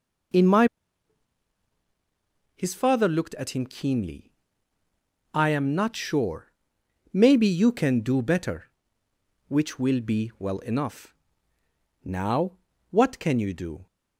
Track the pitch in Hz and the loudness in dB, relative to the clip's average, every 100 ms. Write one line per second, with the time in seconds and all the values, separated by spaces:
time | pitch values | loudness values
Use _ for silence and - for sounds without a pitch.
0 | _ _ _ 180 185 202 233 _ _ _ | _ _ _ 4 6 6 4 _ _ _
1 | _ _ _ _ _ _ _ _ _ _ | _ _ _ _ _ _ _ _ _ _
2 | _ _ _ _ _ _ 180 - 254 254 | _ _ _ _ _ _ -8 -2 0 2
3 | 208 160 160 - 131 131 123 - 139 127 | 2 0 -4 -10 -8 -6 -8 -6 -2 -2
4 | 90 71 _ _ _ _ _ _ _ _ | -2 -10 _ _ _ _ _ _ _ _
5 | _ _ _ 156 156 151 139 156 220 - | _ _ _ -2 0 0 0 0 -2 -4
6 | - 147 107 78 _ _ _ _ _ _ | -4 -2 -2 -6 _ _ _ _ _ _
7 | _ 185 240 269 214 170 233 233 147 127 | _ 4 6 6 2 2 2 2 0 0
8 | 110 131 120 180 147 85 - _ _ _ | 0 -2 0 -2 -2 -10 -14 _ _ _
9 | _ _ _ _ _ 143 151 - 131 131 | _ _ _ _ _ -2 -2 -4 -2 -2
10 | 110 110 113 _ 98 95 - 120 147 - | -2 -2 -4 _ -6 -6 -4 -4 -6 -10
11 | - _ _ _ _ _ _ _ _ _ | -20 _ _ _ _ _ _ _ _ _
12 | - 92 101 127 185 _ _ _ _ 185 | -10 -6 -2 -2 -4 _ _ _ _ 2
13 | 254 - 170 127 101 87 85 78 98 _ | 2 0 -2 0 -2 -6 -10 -12 -18 _
14 | _ | _